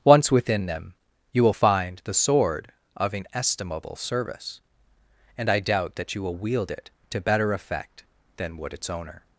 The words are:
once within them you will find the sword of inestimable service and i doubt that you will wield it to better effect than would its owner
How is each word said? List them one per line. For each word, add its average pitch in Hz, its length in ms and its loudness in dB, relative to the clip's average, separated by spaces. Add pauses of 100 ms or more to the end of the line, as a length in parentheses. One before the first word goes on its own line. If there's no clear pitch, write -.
once 143 280 8
within 113 340 0
them 85 280 -8 (380)
you 120 120 4
will 110 100 6
find 92 520 2
the 101 100 -6
sword 120 580 0 (240)
of 101 180 -2
inestimable 95 800 -6
service - 640 -6 (760)
and 110 140 -2
i 104 100 4
doubt 95 360 -2
that - 180 -8
you 101 80 -6
will 90 140 -4
wield 107 340 -4
it - 200 -10 (200)
to 110 100 -4
better 107 320 2
effect - 520 -8 (320)
than 82 220 -8
would 76 160 -8
its - 140 -12
owner 85 360 -10 (140)